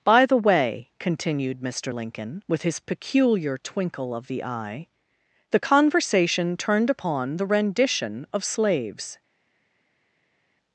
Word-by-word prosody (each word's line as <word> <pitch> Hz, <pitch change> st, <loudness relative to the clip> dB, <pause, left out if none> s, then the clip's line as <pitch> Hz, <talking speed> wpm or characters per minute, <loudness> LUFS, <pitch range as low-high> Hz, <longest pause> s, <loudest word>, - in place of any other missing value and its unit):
By 235 Hz, +6 st, +8 dB
the 265 Hz, -1 st, +4 dB
way," 135 Hz, -, +2 dB
continued 140 Hz, -7 st, -3 dB
Mister 130 Hz, 0 st, -5 dB
Lincoln, 115 Hz, -, -9 dB
with 165 Hz, -2 st, -1 dB
his 170 Hz, -3 st, -2 dB
peculiar 190 Hz, -, +1 dB
twinkle 135 Hz, -, -5 dB
of 115 Hz, +2 st, -9 dB
the 130 Hz, -1 st, -6 dB
eye, 120 Hz, -, -8 dB, 0.6 s
"the -, -, +4 dB
conversation 210 Hz, -, +3 dB
turned 215 Hz, +6 st, +1 dB
upon 150 Hz, -, -3 dB
the 195 Hz, +1 st, -2 dB
rendition 205 Hz, -, 0 dB
of 205 Hz, -2 st, -3 dB
slaves. 170 Hz, -, -2 dB
170 Hz, 115 wpm, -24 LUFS, 130-210 Hz, 0.6 s, By